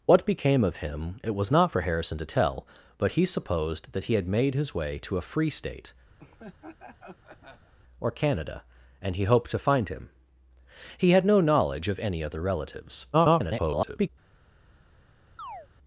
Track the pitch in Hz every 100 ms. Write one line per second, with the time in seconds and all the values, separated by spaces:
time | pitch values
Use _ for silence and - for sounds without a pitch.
0 | - 185 - 180 139 139 95 - 76 76
1 | 82 95 113 98 95 147 175 92 85 82
2 | 82 78 80 - 80 67 - - _ _
3 | 101 - 180 - - 85 80 80 - 98
4 | - 110 90 104 139 131 147 - 76 73
5 | - 92 - 151 156 - 67 - - -
6 | _ - 156 - 220 - 311 - - -
7 | 220 - - - 135 131 _ _ - -
8 | 117 - 151 98 73 - - - - _
9 | 98 90 98 120 - 104 - 139 95 67
10 | 64 _ _ _ _ _ _ - - -
11 | 180 185 185 208 156 147 78 69 90 98
12 | 107 85 76 80 90 87 69 - - -
13 | - 156 165 160 80 - 80 73 - -
14 | 202 _ _ _ _ _ _ _ _ _
15 | _ _ _ - 1077 784 587 _